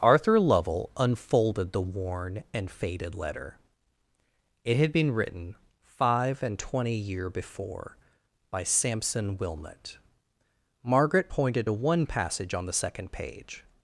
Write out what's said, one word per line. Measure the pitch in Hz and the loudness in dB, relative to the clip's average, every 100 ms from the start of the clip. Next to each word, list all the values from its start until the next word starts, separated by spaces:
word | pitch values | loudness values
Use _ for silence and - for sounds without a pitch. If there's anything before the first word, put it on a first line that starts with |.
Arthur | 117 151 - 220 | 8 6 6 4
Lovell | 175 95 82 82 - - | 6 4 4 -4 -4 0
unfolded | 123 120 - 127 110 107 92 | 0 0 2 4 4 0 -2
the | 98 | -2
worn | 92 95 92 90 90 101 - | -4 -4 -6 -6 -6 -10 -8
and | 113 92 | -6 -6
faded | - 92 90 87 | -6 -6 -6 -8
letter. | 95 78 69 67 - _ _ _ _ _ _ _ _ _ _ | -6 -6 -6 -12 -16 _ _ _ _ _ _ _ _ _ _
It | 117 120 | 0 4
had | 156 | 4
been | 165 156 | 4 2
written | 113 - 90 87 - _ _ | 2 -2 -4 -10 -12 _ _
five | _ - 123 120 131 135 | _ 0 2 2 0 -2
and | 123 101 | -4 -4
twenty | - 131 120 113 | -4 -2 0 -2
year | 101 92 92 | -4 -4 -4
before | 92 - - 98 90 - - _ _ _ _ _ | -6 -8 -10 -10 -10 -12 -18 _ _ _ _ _
by | 95 | -6
Sampson | 90 - 131 110 - 117 101 95 | 0 0 0 -2 -2 -2 -4 -4
Wilmot. | 92 80 - - - - _ _ _ _ _ _ _ _ | -4 -6 -12 -14 -18 -18 _ _ _ _ _ _ _ _
Margaret | 120 127 151 185 - | 2 4 6 2 0
pointed | - 135 120 | 0 0 0
to | 110 | 0
one | 107 139 170 151 | 0 2 2 0
passage | 120 87 - 90 | -2 -4 -4 -4
on | 90 | -4
the | 90 | -2
second | - 90 - 95 | -4 -4 -8 -12
page. | - 71 - - - - _ | -10 -10 -10 -18 -18 -20 _